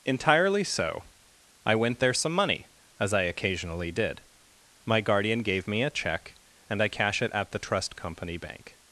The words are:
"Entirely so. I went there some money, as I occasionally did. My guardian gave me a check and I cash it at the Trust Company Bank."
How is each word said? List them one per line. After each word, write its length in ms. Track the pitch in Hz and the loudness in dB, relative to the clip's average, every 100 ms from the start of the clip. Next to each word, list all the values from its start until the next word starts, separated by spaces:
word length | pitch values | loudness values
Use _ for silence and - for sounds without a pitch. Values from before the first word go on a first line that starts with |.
"Entirely 580 | - 131 151 156 196 202 | 0 2 4 6 4 2
so. 400 | 196 - 82 - - - - - - - | -2 -2 -2 -4 -12 -20 -20 -20 -20 -4
I 100 | - | 0
went 240 | 110 117 123 | 2 2 2
there 140 | 127 | 2
some 200 | 123 156 | 2 0
money, 340 | 175 190 95 - - - - | 0 0 -2 -6 -20 -20 -4
as 140 | 98 | 0
I 80 | 101 | 2
occasionally 680 | 87 - 101 90 90 85 85 | 0 0 -2 -2 -4 -6 -4
did. 300 | 82 98 - - - - - - - | -2 -2 -4 -16 -20 -20 -20 -20 -14
My 140 | - 110 | 0 2
guardian 400 | 104 101 104 117 | 4 2 2 0
gave 280 | 104 95 92 | 0 -2 0
me 160 | 107 | -2
a 60 | 143 | 0
check 460 | - 90 80 - - - - - | -2 -4 -4 -8 -20 -20 -20 -6
and 120 | 104 | 0
I 60 | 104 | 0
cash 340 | - 104 - | 2 0 0
it 120 | 117 | -2
at 200 | 104 98 | -2 -4
the 80 | 104 | -6
Trust 360 | - 98 - | -2 -2 -2
Company 420 | - 87 82 87 85 | -8 -10 -8 -8 -8
Bank." 420 | 78 - - - _ | -10 -14 -18 -20 _